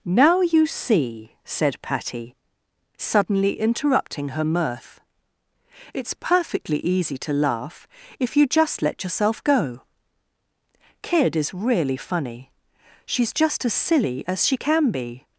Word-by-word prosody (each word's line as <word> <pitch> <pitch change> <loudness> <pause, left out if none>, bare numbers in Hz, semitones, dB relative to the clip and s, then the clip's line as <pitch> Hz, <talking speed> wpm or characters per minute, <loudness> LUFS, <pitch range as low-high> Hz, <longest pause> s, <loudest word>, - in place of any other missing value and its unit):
"Now 285 - +5
you 330 -3 +4
see!" 125 - -2
said - - -1
Patty, 120 0 -6 0.6
suddenly 200 -1 +1
interrupting 230 - 0
her 155 +4 -3
mirth. 155 -6 -3 0.9
"It's - - -4
perfectly 345 - 0
easy 175 -6 -1
to 150 - -4
laugh 145 0 -2 0.3
if 250 +2 -2
you 295 0 +6
just 320 +3 +2
let 150 +4 -1
yourself 210 +4 -1
go. 145 - +1 1.2
Kid 300 - +2
is 155 +1 -1
really 180 - 0
funny. 130 -6 -6 0.5
She's 240 -3 0
just 315 -2 +1
as 240 -4 +1
silly 225 - +1
as 185 -1 +1
she 265 - +3
can 305 +1 +2
be." 125 - -7
185 Hz, 125 wpm, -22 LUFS, -, 1.2 s, you